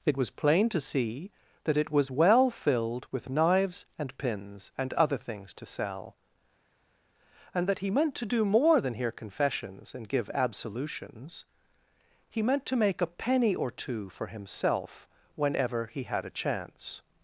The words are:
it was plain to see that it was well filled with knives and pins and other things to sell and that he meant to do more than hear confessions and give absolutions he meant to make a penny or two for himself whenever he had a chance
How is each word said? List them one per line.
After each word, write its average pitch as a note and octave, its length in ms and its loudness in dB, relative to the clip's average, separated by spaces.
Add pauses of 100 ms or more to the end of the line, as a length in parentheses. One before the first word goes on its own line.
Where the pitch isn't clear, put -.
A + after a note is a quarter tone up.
it C3+ 120 2
was C3 160 0
plain E3+ 380 2
to E3+ 120 0
see B2+ 500 -4 (340)
that D3 120 2
it D3+ 140 0
was C#3+ 200 4
well G3 400 6
filled B2 600 0
with - 180 -4
knives F3 560 2 (120)
and C#3+ 200 -6
pins G2+ 600 -6
and C3 160 -4
other C#3 240 2
things G2+ 360 -10
to - 120 -12
sell G2+ 520 -6 (1400)
and F3+ 140 0
that G3 120 0
he F#3+ 120 -2
meant C#4+ 240 2
to - 100 -6
do A3 200 2
more B3+ 340 6
than C3 160 0
hear A#2 160 0
confessions G#2+ 840 -4
and A#2 140 -10
give A#2+ 220 0
absolutions B2 1120 -6 (880)
he A3+ 100 -2
meant C4 260 0
to C4 100 0
make G#3 240 2
a E3+ 60 2
penny A#3+ 460 2
or C3+ 160 0
two A2 400 -4
for G#2 180 -6
himself G#2 840 -2 (260)
whenever B2 520 0
he C3 160 -6
had G2+ 220 -2
a F#2+ 60 -8
chance - 680 -6 (240)